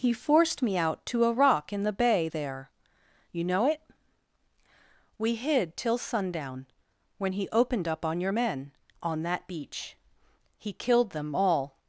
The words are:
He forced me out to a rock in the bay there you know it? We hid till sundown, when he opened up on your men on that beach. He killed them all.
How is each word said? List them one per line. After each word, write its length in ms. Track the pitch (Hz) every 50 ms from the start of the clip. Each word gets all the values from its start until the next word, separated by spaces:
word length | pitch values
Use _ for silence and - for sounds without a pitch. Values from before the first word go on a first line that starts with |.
He 120 | - 240 233
forced 500 | - - - 294 320 339 320 - - 262
me 160 | 214 190 180
out 260 | 165 160 - - _
to 200 | - - 233 233
a 80 | 233 233
rock 380 | 233 277 277 196 151 - -
in 120 | 208 202 202
the 100 | 214 196
bay 340 | - 240 240 226 180 165
there 460 | 160 - 156 147 139 135 131 131 _ _ _ _ _ _ _ _ _ _ _ _ _
you 100 | - 170
know 240 | 170 180 180 190 226
it? 140 | 285 320 - _ _ - _ _ _ _ _ _ _ _ _ _ _ _ _ _ _ _ _ - _ _ _ _ _ _ -
We 160 | 214 233 233
hid 420 | 220 240 294 302 262 185 160 -
till 220 | - - 233 233
sundown, 720 | 240 - - - 214 190 185 175 160 143 131 131 131 135 _ _ _ _ _ _ _ _ _ _
when 160 | _ 196 190 190
he 160 | 196 202 -
opened 360 | - 226 247 - 254 214 165
up 180 | 165 160 - -
on 160 | 160 160 175
your 120 | 180 190
men 420 | 202 226 247 220 151 131 139 143 _ _ _ _ _ _ -
on 180 | 165 165 156
that 240 | 160 170 175 - -
beach. 500 | - 180 160 143 - - - - - - _ _ _ _ _ _ _ _ _ _ _ _ _
He 140 | - 208
killed 380 | 185 _ - 247 240 240 240 196
them 220 | - 151 147 151
all. 440 | 147 160 196 190 170 147 135 143 _ _ _